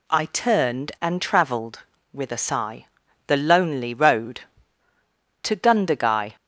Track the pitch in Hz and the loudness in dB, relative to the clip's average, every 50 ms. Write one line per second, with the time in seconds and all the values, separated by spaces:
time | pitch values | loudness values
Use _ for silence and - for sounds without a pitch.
0 | _ _ 165 156 160 - - - - 247 226 170 135 123 120 127 143 147 - _ | _ _ 0 0 0 -2 -8 -4 0 2 2 2 2 0 -2 -4 -8 -8 -8 _
1 | - 170 175 180 - - - 185 160 135 127 113 113 113 110 - - _ _ _ | -4 -4 -2 -4 -4 2 2 2 2 2 -2 -6 -6 -10 -14 -20 -20 _ _ _
2 | _ _ - 139 139 120 123 113 - - 143 127 110 107 113 123 - _ _ _ | _ _ -8 -8 -6 -6 -6 -6 -4 -4 -2 -2 -4 -4 -8 -14 -20 _ _ _
3 | _ _ _ _ _ - 147 143 143 156 170 180 185 165 147 131 120 120 120 117 | _ _ _ _ _ 0 0 0 4 4 4 4 4 0 -4 -4 -6 -6 -2 4
4 | 151 151 131 110 117 113 - - - _ _ _ _ _ _ _ _ _ _ _ | 4 4 4 2 -2 -6 -12 -14 -18 _ _ _ _ _ _ _ _ _ _ _
5 | _ _ _ _ _ _ _ _ - - 214 185 - 233 226 208 196 165 151 123 | _ _ _ _ _ _ _ _ -6 -6 -6 2 4 4 4 4 2 0 -2 0
6 | 123 113 110 107 104 107 - _ _ | 0 0 0 0 -4 -6 -14 _ _